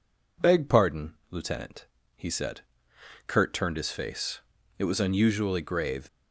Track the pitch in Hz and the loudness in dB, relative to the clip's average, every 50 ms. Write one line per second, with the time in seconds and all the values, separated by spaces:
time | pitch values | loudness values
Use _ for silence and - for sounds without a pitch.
0 | _ _ _ _ _ _ _ - - 170 180 175 143 - - 113 101 87 78 78 | _ _ _ _ _ _ _ 2 4 4 6 4 4 6 6 6 6 6 0 -4
1 | 76 80 - _ _ _ 92 87 - - - - 58 - - - - _ _ _ | -8 -8 -12 _ _ _ -8 -8 -6 -4 -6 -6 -6 -12 -14 -20 -20 _ _ _
2 | _ _ _ _ - 87 - - - 57 57 - _ _ _ _ _ _ _ _ | _ _ _ _ -6 -6 -4 -4 -4 -6 -6 -10 _ _ _ _ _ _ _ _
3 | - - - - _ - - 107 95 - - - 95 87 80 78 73 - - - | -20 -20 -20 -16 _ 0 2 2 2 2 0 -4 -4 -2 -2 -4 -6 -6 -6 -6
4 | 71 55 - - - - - - _ _ _ _ _ _ _ - 101 85 90 - | -6 -6 -6 -8 -8 -8 -8 -12 _ _ _ _ _ _ _ -4 -2 -2 0 0
5 | 101 95 95 98 110 113 107 104 107 98 92 90 80 - 90 85 80 69 65 67 | 0 0 2 4 4 2 2 0 -2 -2 -2 -4 -4 -2 -4 -2 -2 -2 -4 -6
6 | 67 - _ _ _ _ | -8 -12 _ _ _ _